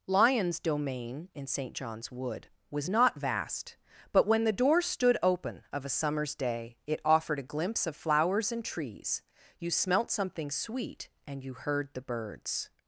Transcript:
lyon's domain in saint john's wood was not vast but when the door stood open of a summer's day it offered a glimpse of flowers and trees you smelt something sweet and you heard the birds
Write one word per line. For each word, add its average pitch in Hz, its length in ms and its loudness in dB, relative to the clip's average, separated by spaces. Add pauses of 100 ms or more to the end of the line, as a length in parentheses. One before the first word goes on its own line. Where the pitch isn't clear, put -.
lyon's 196 520 4
domain 143 760 -2
in 139 100 -8
saint 131 300 -6
john's 117 360 -8
wood 123 360 -6 (240)
was 147 180 -2
not 220 320 2
vast 113 560 -4 (380)
but 185 160 6
when 220 160 4
the 220 80 2
door 277 280 4
stood 247 400 2
open 175 520 0
of 135 120 -4
a 139 40 -4
summer's 151 480 -2
day 117 400 -4 (100)
it 151 160 -2
offered 156 380 4
a 127 100 -12
glimpse 170 340 -2
of 151 120 -4
flowers 175 560 2
and 233 100 -6
trees - 600 -6 (360)
you 170 120 -4
smelt 185 380 2
something 170 420 -2
sweet 214 580 -6 (180)
and 139 160 -8
you 131 100 -6
heard 143 400 -2
the 127 80 -4
birds 113 720 -6 (160)